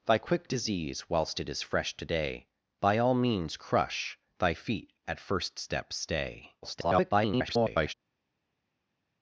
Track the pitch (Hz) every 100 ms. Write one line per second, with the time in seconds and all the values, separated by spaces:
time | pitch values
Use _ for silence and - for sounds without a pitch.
0 | - 110 - 175 - 131 110 95 76 65
1 | - 82 78 - 71 69 - 87 - -
2 | 80 82 71 62 - _ _ _ 98 107
3 | 123 127 123 104 80 - - 113 69 -
4 | - - _ _ 90 82 - 107 - _
5 | - 80 - 95 - - - 69 - -
6 | - 80 67 57 - _ - - - -
7 | - 101 107 123 - 120 113 - 78 -
8 | _ _ _ _ _ _ _ _ _ _
9 | _ _